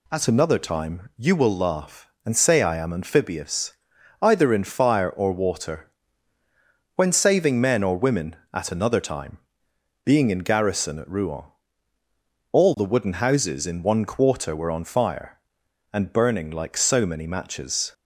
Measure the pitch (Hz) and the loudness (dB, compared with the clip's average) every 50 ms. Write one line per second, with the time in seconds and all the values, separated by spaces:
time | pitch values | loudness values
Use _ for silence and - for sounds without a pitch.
0 | _ _ 160 156 - - 113 123 160 165 131 95 - - 85 80 78 80 85 90 | _ _ -6 -2 0 2 4 4 4 4 2 0 0 -4 -4 -4 -4 -6 -8 -10
1 | 95 - _ - 113 160 196 160 131 110 98 90 92 87 82 76 73 - - - | -12 -18 _ -4 0 0 2 4 4 2 2 2 0 0 0 -4 -8 -14 -20 -20
2 | - _ _ _ _ 110 113 - - - 165 147 107 85 82 82 80 82 87 92 | -20 _ _ _ _ -4 0 2 4 4 4 4 4 2 0 -2 -4 -6 -6 -8
3 | 90 - - 151 - - 87 78 71 - - - - - _ _ _ _ _ _ | -8 0 0 0 0 0 -8 -10 -8 -6 -6 -6 -6 -8 _ _ _ _ _ _
4 | _ _ _ _ - 220 226 180 151 127 113 101 95 - - - 131 123 113 101 | _ _ _ _ 4 4 4 4 4 4 4 2 0 -4 -2 0 2 2 4 2
5 | 92 85 - - 101 98 92 90 95 92 87 - - - 80 76 - _ _ _ | 0 -2 -2 -2 -2 -2 0 0 -2 -2 -2 -4 -8 -10 -10 -10 -12 _ _ _
6 | _ _ _ _ _ _ _ _ _ _ _ _ _ _ _ _ _ _ _ - | _ _ _ _ _ _ _ _ _ _ _ _ _ _ _ _ _ _ _ 0
7 | 185 185 175 - - 202 196 190 160 147 127 120 123 135 127 104 98 92 92 90 | 2 2 2 4 4 4 4 4 2 2 2 4 2 2 2 2 2 0 0 2
8 | 113 135 120 90 76 80 - - _ _ - 90 - - 90 85 101 120 117 98 | 2 2 2 0 -2 -6 -12 -16 _ _ -10 -8 -6 -6 -4 -2 0 0 0 0
9 | - - 78 71 69 71 - - _ _ _ _ _ _ _ _ _ _ _ _ | -2 -4 -10 -10 -10 -12 -18 -20 _ _ _ _ _ _ _ _ _ _ _ _
10 | _ - 139 151 139 113 95 90 87 - 110 110 107 101 90 - - 78 76 78 | _ 2 4 4 4 2 0 -2 0 0 0 2 2 0 0 -2 -6 -6 -6 -10
11 | - 73 90 101 101 82 73 65 - - _ _ _ _ _ _ _ _ _ _ | -10 -8 -4 -4 -4 -4 -4 -8 -12 -18 _ _ _ _ _ _ _ _ _ _
12 | _ _ _ _ _ _ _ _ _ _ - 147 175 196 143 107 104 92 110 123 | _ _ _ _ _ _ _ _ _ _ 4 4 6 4 4 2 0 0 0 0
13 | 107 101 90 92 120 127 143 143 131 90 69 67 73 90 85 87 85 101 110 110 | 0 -2 -2 0 0 2 2 2 0 -2 -6 -6 -6 -6 -6 -2 0 0 2 0
14 | 104 - - - 135 135 123 - - - 78 78 82 85 80 82 82 - - 127 | 0 -4 0 2 2 2 2 0 -4 -6 -6 -4 -4 -4 -4 -4 -6 -2 -2 0
15 | 120 98 73 - - - - _ _ _ _ _ _ _ _ _ _ _ - 104 | 0 0 -2 -8 -12 -16 -20 _ _ _ _ _ _ _ _ _ _ _ -4 -4
16 | 98 87 _ 113 117 123 117 92 78 78 82 80 82 - - - - - 135 127 | -4 0 _ 2 2 2 0 -2 -6 -8 -8 -8 -8 -8 -4 -2 0 2 2 2
17 | 110 90 82 78 80 82 90 92 - - - - 69 65 - - - - - _ | 2 0 -4 -6 -6 -6 -6 -8 -8 -8 -12 -12 -10 -8 -6 -6 -6 -8 -10 _
18 | _ | _